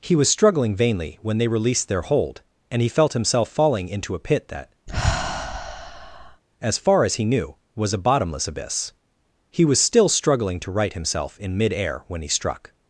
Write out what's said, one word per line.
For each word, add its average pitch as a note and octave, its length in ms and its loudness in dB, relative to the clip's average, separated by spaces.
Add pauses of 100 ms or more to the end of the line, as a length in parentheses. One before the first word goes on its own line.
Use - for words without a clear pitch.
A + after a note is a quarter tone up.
He - 140 2
was C#3+ 140 4
struggling D3 460 2
vainly G2 460 0
when A2 160 -2
they A#2 100 2
released A2+ 400 0
their F#2+ 140 0
hold E2+ 400 -2 (300)
and A#2 100 0
he A#2 80 0
felt D#3 240 2
himself A#2 360 0
falling B2 400 0
into G2+ 260 -6
a E2+ 40 -6
pit - 280 -2
that, C2+ 220 -12 (1900)
as - 160 -2
far F#3+ 260 4
as G2 120 0
he G#2+ 100 -2
knew, A2 300 0 (200)
was G#2+ 160 -2
a G#2+ 60 -2
bottomless F#2 500 0
abyss. - 440 -8 (600)
He E3+ 140 4
was C#3 140 4
still - 280 4
struggling G#2+ 520 0
to F#2+ 120 -8
right G2+ 220 0
himself D#2+ 460 -6
in F#2+ 180 -4
mid G#2+ 160 2
air D#2+ 340 -4
when E2+ 140 -6
he D#2 60 -10
struck. - 440 -4 (180)